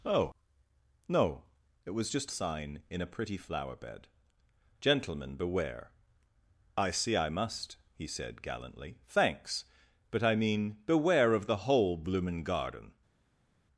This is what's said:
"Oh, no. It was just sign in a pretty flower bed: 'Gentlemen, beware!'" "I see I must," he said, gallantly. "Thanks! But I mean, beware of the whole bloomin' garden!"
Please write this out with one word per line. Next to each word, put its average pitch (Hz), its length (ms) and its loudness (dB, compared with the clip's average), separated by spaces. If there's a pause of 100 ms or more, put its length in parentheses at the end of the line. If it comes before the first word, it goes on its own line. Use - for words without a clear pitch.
"Oh, 139 280 2 (720)
no. 104 360 2 (420)
It 87 60 -8
was 110 180 -2
just 139 220 -2
sign 76 520 -6 (100)
in 87 100 -6
a 87 140 -4
pretty 104 240 -6
flower 71 360 -6
bed: 55 360 -14 (720)
'Gentlemen, 73 560 -2
beware!'" 85 540 -2 (840)
"I 95 140 0
see 110 260 0
I 80 140 2
must," 104 480 -6 (180)
he 78 120 -10
said, 58 340 -10
gallantly. 64 560 -10 (100)
"Thanks! - 560 0 (480)
But 110 120 0
I 113 120 6
mean, 107 400 2 (100)
beware 156 460 6
of 101 140 2
the 101 180 0
whole 110 320 4
bloomin' 87 480 -2
garden!" 64 520 -4 (840)